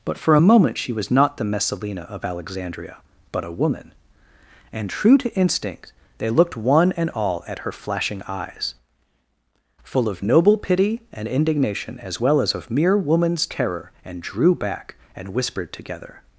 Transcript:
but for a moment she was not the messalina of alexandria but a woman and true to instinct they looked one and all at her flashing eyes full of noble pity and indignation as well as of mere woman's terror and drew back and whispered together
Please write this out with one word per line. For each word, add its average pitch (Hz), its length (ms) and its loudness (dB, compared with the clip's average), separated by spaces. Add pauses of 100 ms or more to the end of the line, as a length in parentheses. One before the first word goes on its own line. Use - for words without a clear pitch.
but 156 140 -4
for 156 180 2
a 151 60 6
moment 190 380 6
she - 160 -6
was 107 180 -4
not 135 260 4
the 117 80 -2
messalina 101 640 -4
of 104 160 -10
alexandria 87 720 -8 (340)
but - 120 -4
a 87 80 -10
woman 117 400 -4 (760)
and 107 200 -6
true 247 260 6
to 254 160 -2
instinct - 640 -2 (240)
they 113 100 -2
looked 117 260 4
one 143 380 2
and 170 180 -2
all 95 360 -2
at 101 140 -8
her 101 120 -6
flashing 101 560 -6
eyes - 460 -8 (1080)
full 123 240 0
of 98 140 -4
noble 170 380 4
pity 202 540 -2
and 107 140 -8
indignation 131 720 -2
as 95 220 -10
well 139 220 2
as 101 140 0
of 90 140 -8
mere 170 280 2
woman's 170 500 0
terror 90 460 -4 (120)
and 87 160 -8
drew 143 320 2
back - 440 -6 (180)
and 95 140 -10
whispered 98 420 -4
together - 520 -14 (160)